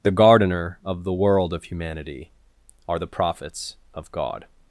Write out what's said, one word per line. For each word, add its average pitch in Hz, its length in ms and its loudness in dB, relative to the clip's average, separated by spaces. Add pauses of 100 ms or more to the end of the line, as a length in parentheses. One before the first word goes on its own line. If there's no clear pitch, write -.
The 104 60 4
gardener 95 720 4
of 90 200 -8
the 92 100 -4
world 95 400 2
of 82 120 -10
humanity 78 680 -12 (560)
are 85 100 -2
the 85 80 -6
Prophets - 720 -8 (180)
of - 180 -14
God. - 340 -8 (240)